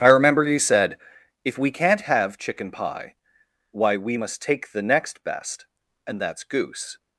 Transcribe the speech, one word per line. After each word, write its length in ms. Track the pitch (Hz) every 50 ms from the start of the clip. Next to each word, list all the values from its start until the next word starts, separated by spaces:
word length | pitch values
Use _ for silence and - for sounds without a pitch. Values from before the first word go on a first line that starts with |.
I 60 | 120
remember 360 | 127 135 135 139 147 147 151 151
you 140 | 147 147
said, 400 | 139 - - 123 104 98 87 - _ - - - - _ _ _ _ _
if 140 | 135 - -
we 100 | 135 139
can't 320 | 135 - 165 180 208 202
have 380 | - - 143 117 98 98 101 _
chicken 320 | - - - - 107 95
pie, 420 | - - 101 80 - - - - _ _ _ _ _ _ _ _ _ _ _ _
why 260 | _ 104 107 104 104
we 200 | 98 98 117 120
must 260 | 117 110 101 - -
take 300 | - - 147 139 - -
the 100 | - 107
next 420 | 101 107 135 156 - - - - _
best, 420 | - - - - - - - - _ _ _ _ _ _ _ _
and 140 | - 113 101
that's 240 | 98 85 82 - -
goose." 540 | _ - 135 95 65 64 - - - - _ _ _ _